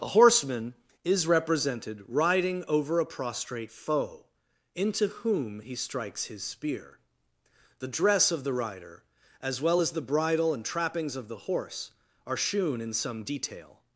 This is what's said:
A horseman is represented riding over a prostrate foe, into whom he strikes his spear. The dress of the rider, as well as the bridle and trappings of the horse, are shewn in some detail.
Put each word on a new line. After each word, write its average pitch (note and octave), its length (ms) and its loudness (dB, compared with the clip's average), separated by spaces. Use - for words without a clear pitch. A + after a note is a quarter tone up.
A - 140 2
horseman C3 560 8
is F3 240 2
represented C#3+ 800 0
riding F3+ 600 2
over D3+ 320 2
a D#3+ 60 2
prostrate A#2+ 680 -6
foe, C3 580 -4
into G3+ 360 0
whom C3 500 -2
he A#2+ 160 -12
strikes - 520 -6
his G#2 180 -10
spear. G2 540 -8
The C3 80 -6
dress F#3 420 4
of D3 140 -4
the C3+ 80 -2
rider, F#2+ 500 -6
as C3 180 -4
well E3+ 200 4
as E3 140 0
the D3+ 100 -4
bridle D#3+ 500 2
and A#2 100 -4
trappings D#3+ 520 -4
of A#2 140 -10
the A2 160 -10
horse, C#3+ 480 -4
are B2+ 100 -2
shewn E3 420 0
in A2+ 140 -6
some A2+ 300 -4
detail. G2 580 -8